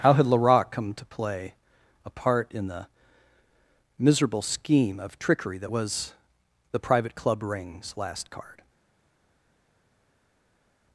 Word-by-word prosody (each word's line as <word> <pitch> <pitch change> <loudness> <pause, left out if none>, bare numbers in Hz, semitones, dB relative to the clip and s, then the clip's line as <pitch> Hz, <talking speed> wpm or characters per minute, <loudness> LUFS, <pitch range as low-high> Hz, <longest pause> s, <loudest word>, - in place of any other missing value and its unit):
How 140 +2 +9
had 150 +1 +6
Laroque 125 0 +6
come 105 -4 -6
to 130 - -14
play 100 -6 -7 0.5
a - - -9
part 120 -2 0
in 105 -4 -6
the 90 -2 -10 1.1
miserable 140 -4 +4
scheme 120 -1 +2
of 100 0 -12
trickery 100 - 0
that 100 +3 -9
was 110 -2 -3 0.6
the - - -2
Private 120 -3 +2
Club 110 0 -1
Ring's 95 -1 -8
last - - -7
card. - - -17
110 Hz, 120 wpm, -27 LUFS, 100-125 Hz, 1.1 s, How